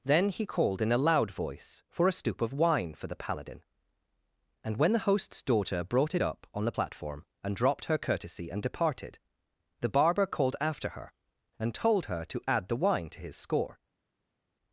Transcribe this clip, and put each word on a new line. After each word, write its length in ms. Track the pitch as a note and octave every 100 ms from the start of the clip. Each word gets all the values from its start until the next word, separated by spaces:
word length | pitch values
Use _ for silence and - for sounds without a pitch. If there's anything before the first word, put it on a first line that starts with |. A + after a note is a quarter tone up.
Then 260 | C3 D#3 G3+
he 160 | -
called 360 | G#3 - A#2+ F#2+
in 100 | A2
a 60 | B2
loud 320 | D3+ D#3+ G#2
voice 540 | F#2 D#2 C#2 - - _
for 180 | - F3+
a 60 |
stoup 280 | F3+ B2 F#2+
of 120 | A2+
wine 420 | C#3 E3 C#3+ E2+
for 100 | D#2
the 100 | E2
Paladin, 480 | F2 - E2 C#2+ B1+ _ _ _ _ _ _ _ _ _ _
and 140 | A2+ G#2+
when 160 | E3
the 120 | A3
host's 380 | G3+ G3+ - -
daughter 400 | - A2+ G2 F2+
brought 320 | F2 B2 D3+
it 80 | -
up 260 | F2+ - -
on 100 | G#2
the 80 | A2
platform 540 | - F2 - D2+ D2 - _
and 140 | G2+ G2
dropped 280 | B2 -
her 120 | - D#3
courtesy 540 | - G2 F#2 - E2+
and 100 | G2+
departed, 580 | A#2+ - E3 - C2 - _ _ _ _ _ _
the 80 | A#2
barber 380 | C3+ D#3 F3+ F#3+
called 300 | - C3 -
after 280 | D#3 D3+ G#2
her, 240 | - - _ _ _ _ _
and 140 | A2+
told 340 | - A3+ G#3 -
her 180 | F2
to 160 | D#2+ A#2+ -
add 220 | A#2+ F#2+
the 80 | A#2+
wine 320 | F#3+ C#3 D#2
to 120 | -
his 160 | E2+ -
score. 420 | - D3 F#2 - _ _ _ _ _ _ _ _ _